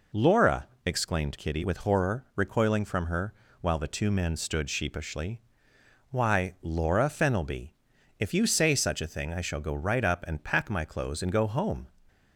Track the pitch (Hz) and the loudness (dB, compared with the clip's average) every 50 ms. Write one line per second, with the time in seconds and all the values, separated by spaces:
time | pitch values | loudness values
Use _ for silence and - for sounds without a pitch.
0 | _ _ - 104 117 160 202 233 214 95 69 64 - - - _ _ 90 82 - | _ _ -2 4 4 6 6 6 6 4 4 2 -4 -12 -20 _ _ -2 -2 -2
1 | - - 90 80 76 71 71 - - 80 73 78 85 98 87 - - 104 101 98 | -2 0 0 0 0 -2 -4 -4 -6 -4 -2 -2 -2 -2 -2 -2 2 2 4 4
2 | 90 92 107 127 - _ _ - 98 - - 117 113 110 107 107 104 - - 92 | 4 2 -2 -4 -8 _ _ -2 -2 0 2 2 4 4 2 0 0 -2 -2 -2
3 | 82 82 85 87 95 110 - _ _ _ - _ - 87 82 76 78 - - - | -2 0 -2 -2 -2 -4 -8 _ _ _ -18 _ -2 0 0 0 -2 -4 -2 -2
4 | 110 104 101 95 90 82 82 - - - - 80 73 67 - - 78 69 - 73 | 0 2 2 2 2 0 -2 -2 -4 -2 -2 -2 -2 -2 -4 -4 -4 -4 -6 -6
5 | 76 - - 78 80 95 117 113 _ _ _ _ _ _ _ _ _ - - _ | -8 -6 -6 -6 -6 -6 -8 -10 _ _ _ _ _ _ _ _ _ -20 -20 _
6 | _ _ - 123 120 110 107 95 90 92 92 _ - 85 80 82 82 80 87 104 | _ _ -2 0 2 4 4 2 2 0 -6 _ -6 -4 -2 0 2 2 4 4
7 | 131 151 - - 165 143 120 95 78 67 65 64 62 - _ _ _ _ _ _ | 2 2 0 0 0 2 2 0 0 -2 -6 -6 -8 -12 _ _ _ _ _ _
8 | _ _ _ _ 107 - - 180 233 214 - - 160 160 143 131 - 90 71 - | _ _ _ _ -4 0 2 2 2 2 2 2 4 2 2 2 0 -2 -2 -4
9 | 80 78 - 80 71 76 85 90 87 - 78 76 73 78 73 71 73 98 113 131 | -6 -8 -6 -6 -6 -4 -4 -4 -4 -4 -6 -4 -4 -4 -4 -2 -2 -2 0 2
10 | 110 90 87 - - - 80 73 _ - - 160 156 - 107 85 78 - - - | 2 2 0 0 -2 -6 -6 -6 _ 0 -2 -2 0 0 -4 -4 -4 -4 -6 -6
11 | 65 65 76 - 90 92 90 107 110 104 104 - - - - 64 62 - - - | -4 -4 -4 -4 -4 0 2 0 0 2 0 -2 -2 -2 -4 -6 -8 -16 -20 -20
12 | _ - _ _ _ _ _ | _ -20 _ _ _ _ _